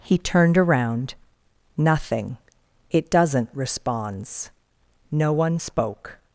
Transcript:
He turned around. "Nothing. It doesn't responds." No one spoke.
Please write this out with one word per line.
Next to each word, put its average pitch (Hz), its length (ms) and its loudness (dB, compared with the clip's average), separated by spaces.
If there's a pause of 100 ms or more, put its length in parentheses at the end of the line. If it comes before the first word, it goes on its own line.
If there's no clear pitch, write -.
He - 160 2
turned 170 400 4
around. 127 580 0 (640)
"Nothing. 127 600 -2 (520)
It - 240 0
doesn't 139 420 2
responds." 113 960 -8 (600)
No 151 220 0
one 165 260 0
spoke. - 640 -6 (160)